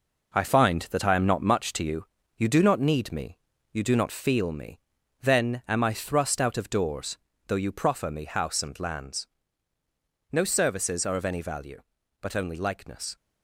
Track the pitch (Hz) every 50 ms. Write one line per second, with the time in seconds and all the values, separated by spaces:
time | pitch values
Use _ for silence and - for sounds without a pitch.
0 | _ _ _ _ _ _ - 101 95 - - 135 131 101 82 85 - - - 92
1 | - 101 92 92 95 98 95 76 - 98 117 - - - - - 85 78 78 80
2 | - _ _ _ _ _ _ _ 113 113 127 156 180 208 190 113 131 151 156 131
3 | 104 - - 76 65 - - _ _ _ _ _ _ _ - 110 104 123 123 117
4 | 101 - - - - 139 131 120 92 85 78 73 60 57 - _ _ _ _ _
5 | _ _ _ _ - 131 131 123 117 120 120 123 _ - 110 113 117 113 110 -
6 | - - 143 147 143 - - - 135 120 - 117 101 - - 104 90 78 73 69
7 | - - - _ _ _ _ _ _ - 104 98 98 98 98 - - 156 139 -
8 | - 82 76 76 76 - - 101 82 80 - - - 73 67 - 90 85 80 71
9 | 67 67 - - - _ _ _ _ _ _ _ _ _ _ _ _ _ _ _
10 | _ _ _ _ _ _ - 156 190 - - - 180 139 95 95 - - 90 85
11 | - 101 95 92 87 95 90 87 82 87 78 71 67 69 65 - _ _ _ _
12 | _ _ _ _ - 98 - 104 92 87 82 80 95 101 95 - - - 60 -
13 | - - - _ _ _ _ _